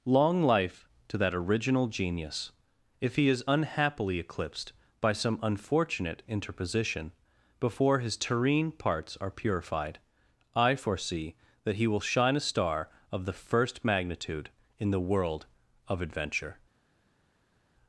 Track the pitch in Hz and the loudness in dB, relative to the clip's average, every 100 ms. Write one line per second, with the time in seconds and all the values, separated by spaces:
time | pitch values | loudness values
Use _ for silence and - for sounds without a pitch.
0 | 127 131 151 180 151 107 92 - _ _ | 4 4 6 4 4 4 2 -6 _ _
1 | - 101 92 90 87 110 117 131 123 107 | 4 8 8 4 2 2 4 2 2 0
2 | 92 85 78 - - _ _ _ _ _ | -2 -2 -4 -8 -10 _ _ _ _ _
3 | 127 - 139 127 131 147 151 - 147 143 | -2 2 2 2 2 0 0 0 -2 0
4 | 98 87 80 - 78 - - - _ _ | -2 -2 -4 -6 -6 -8 -14 -18 _ _
5 | 110 104 117 110 110 101 - 151 160 - | -2 0 -2 -2 -2 -4 0 0 0 -4
6 | 87 82 - 107 - - 90 113 110 - | -6 -6 -6 -6 -6 -6 -2 -2 -2 -6
7 | 80 - _ _ _ _ 123 - 135 135 | -10 -14 _ _ _ _ -4 2 2 2
8 | 120 - - 120 131 147 160 - 107 80 | -2 -6 -2 0 2 2 0 -2 -2 -2
9 | - - 98 - 113 90 - 80 76 - | -6 -10 -10 -4 -2 -2 -4 -6 -6 -10
10 | _ _ _ _ _ 120 120 135 - 92 | _ _ _ _ _ 0 2 2 -2 -4
11 | - 85 78 - _ _ - 101 113 104 | -4 -6 -8 -12 _ _ -6 0 0 0
12 | - 131 123 143 - - 87 78 78 _ | 0 0 2 0 -2 -2 0 -2 -6 _
13 | _ 101 92 - - 117 123 - 117 98 | _ -6 -6 -8 -2 0 0 -2 -2 0
14 | 90 82 - 78 - _ _ _ 104 95 | -2 -8 -8 -8 -10 _ _ _ -2 0
15 | 90 98 87 78 - _ _ _ - 92 | 0 0 0 -4 -10 _ _ _ -8 -4
16 | 85 78 76 - 73 - _ _ _ _ | -4 -6 -6 -6 -8 -16 _ _ _ _
17 | _ _ _ _ _ _ _ _ | _ _ _ _ _ _ _ _